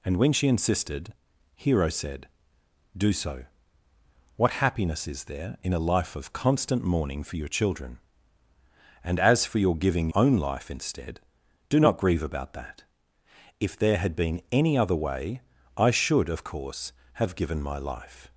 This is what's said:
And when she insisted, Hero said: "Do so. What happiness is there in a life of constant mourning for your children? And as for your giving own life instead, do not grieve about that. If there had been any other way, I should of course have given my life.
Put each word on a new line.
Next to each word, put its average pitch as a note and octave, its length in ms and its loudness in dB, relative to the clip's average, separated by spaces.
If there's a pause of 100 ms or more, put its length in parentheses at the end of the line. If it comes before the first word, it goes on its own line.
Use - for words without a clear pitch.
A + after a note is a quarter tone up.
And F#2 140 2
when C#3 160 4
she C#3+ 140 0
insisted, G2 640 -2 (420)
Hero G2+ 340 2
said: C#2 380 -8 (720)
"Do G2+ 160 2
so. C2 320 -6 (880)
What - 260 0
happiness F#2+ 460 -2
is C#2 180 -10
there D#2 360 -10
in F2+ 120 0
a E2 140 0
life F2 280 0
of - 180 -12
constant C3 500 -2
mourning D2+ 400 -2
for - 140 -8
your D2+ 160 -6
children? C#2+ 460 -4 (1040)
And F2 160 0
as A2 260 6
for - 140 -2
your F#2 160 4
giving E2+ 400 2
own A#2+ 220 6
life C#2 320 -4
instead, - 500 -12 (500)
do D3 80 4
not C3+ 200 6
grieve E2+ 260 4
about C#2 300 -8
that. - 300 -16 (760)
If - 180 -4
there G#2+ 200 4
had E2+ 180 -2
been E2 260 0 (100)
any D3 240 4
other F#2+ 200 2
way, D2+ 460 -4 (340)
I A#2 160 4
should A#2+ 360 2
of E2 160 -4
course - 480 -10 (220)
have F#2+ 240 -4
given D#2 240 -2
my C#2+ 160 -4
life. - 460 -10 (120)